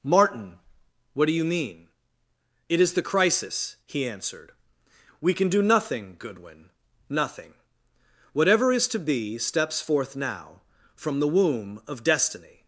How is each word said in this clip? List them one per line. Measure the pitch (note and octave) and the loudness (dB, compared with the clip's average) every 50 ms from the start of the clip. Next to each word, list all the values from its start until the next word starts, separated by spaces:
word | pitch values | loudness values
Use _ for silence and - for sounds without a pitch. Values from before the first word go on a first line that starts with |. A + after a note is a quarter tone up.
| - | 2
"Martin! | C3+ E3+ F#3+ G3+ G3 - A#2 G#2 F#2 E2+ - _ - - _ _ _ _ _ _ _ _ | 6 6 6 6 6 2 -8 -12 -14 -16 -20 _ -20 -20 _ _ _ _ _ _ _ _
What | C3+ D3+ | 2 2
do | D3+ | 2
you | E3 E3 D#3+ | 2 0 0
mean?" | E3 F3 F3 D3 G#2 E2+ E2 E2 _ _ _ _ _ _ _ _ _ _ _ _ _ _ _ _ | 0 -2 -2 -4 -6 -10 -16 -20 _ _ _ _ _ _ _ _ _ _ _ _ _ _ _ _
"It | _ E3+ E3+ | _ 2 2
is | F3+ F3 - | 2 2 2
the | F#3 - | -4 -4
crisis," | - - G3 F#3 F3+ - - - F#2+ - - - - - _ _ | 0 0 2 2 2 0 -2 -4 -6 -8 -8 -8 -10 -12 _ _
he | _ - D3 C3+ | _ -6 -4 -4
answered. | B2 G#2+ F#2+ - - - E2 D2+ - _ _ _ _ _ _ _ _ _ _ _ _ _ _ | -4 -6 -8 -10 -12 -12 -12 -20 -20 _ _ _ _ _ _ _ _ _ _ _ _ _ _
"We | - F3 F3+ | 0 0 2
can | - F#3+ F#3 | 2 0 2
do | F3 G3+ | 2 2
nothing, | G3+ G#3 A3+ G#3+ - - C3+ A2+ G#2 F#2+ F2+ | 4 4 2 2 2 -2 -8 -8 -8 -14 -16
Goodwin | E2+ - A2 G2 F#2 E2+ E2+ D#2 D#2 E2 F#2 _ _ _ _ _ _ _ _ | _ -14 -14 -14 -14 -18 -20 -20 -20 -20 _ _ _ _ _ _ _ _ _
nothing. | C#3 D#3 C#3+ B2 - - E2 D#2+ _ _ _ _ _ _ _ _ _ _ _ _ _ _ _ _ | -4 -4 -4 -4 -6 -16 -18 -20 _ _ _ _ _ _ _ _ _ _ _ _ _ _ _ _
Whatever | _ C#3+ D#3 F3 G#3+ G#3+ B3+ B3+ | _ 2 4 6 6 6 4 2
is | B3+ A#3+ - | 2 2 0
to | - - G#3 | -2 -4 -4
be | D#3 D3+ C#3+ A#2+ A2 G#2 A2 | -2 0 -2 -2 -2 -4 -6
steps | A#2 - - - D#3+ D#3 D#3 - - | -6 -8 -2 -2 -2 -2 -2 -4 -8
forth | - - D3+ C#3+ C3 C3 - | -2 0 0 0 0 -4 -6
now | C#3 C#3 B2+ G#2 F2 D#2 D2+ D#2+ F2+ _ _ _ _ _ _ _ | -6 -6 -6 -6 -10 -14 -18 -20 -20 _ _ _ _ _ _ _
from | - - D3+ C#3 C#3 | -8 -6 -4 -2 0
the | D3 | 0
womb | D3 D#3+ F#3+ G3 E3 C3+ A2+ G2+ G2 G#2 G#2+ _ | 2 2 2 2 2 0 -2 -6 -10 -12 -14 _
of | - D3 A#2+ A2+ | -12 -12 -2 2
Destiny." | D#3+ D#3+ D3 - - - F#2 E2 D#2 - _ _ | 2 2 2 2 -4 -4 -10 -16 -20 -20 _ _